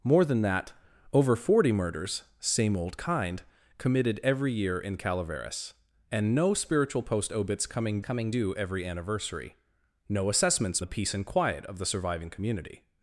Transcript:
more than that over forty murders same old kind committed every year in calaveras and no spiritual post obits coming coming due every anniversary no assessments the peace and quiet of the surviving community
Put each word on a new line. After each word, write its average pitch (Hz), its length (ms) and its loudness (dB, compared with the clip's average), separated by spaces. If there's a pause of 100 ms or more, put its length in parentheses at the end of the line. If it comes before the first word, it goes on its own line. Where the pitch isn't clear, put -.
more 165 220 6
than 131 160 2
that 95 320 0 (400)
over 131 220 6
forty 185 360 4
murders 90 520 -2 (160)
same 107 360 2
old 87 220 -4
kind 98 460 -4 (340)
committed 127 460 2
every 135 280 2
year 95 280 0
in 92 180 -4
calaveras 82 800 -6 (340)
and 107 240 2
no 175 200 4
spiritual 139 500 0
post 107 280 -2
obits 101 360 -2
coming 107 340 -2
coming 113 320 -2
due 107 240 0
every 92 320 -4
anniversary 87 720 -6 (520)
no 101 220 2
assessments 107 540 2
the 87 60 -4
peace - 280 -4
and 98 100 -4
quiet 113 400 0
of 95 140 -12
the 95 80 -4
surviving 87 420 -4
community 98 580 -6 (160)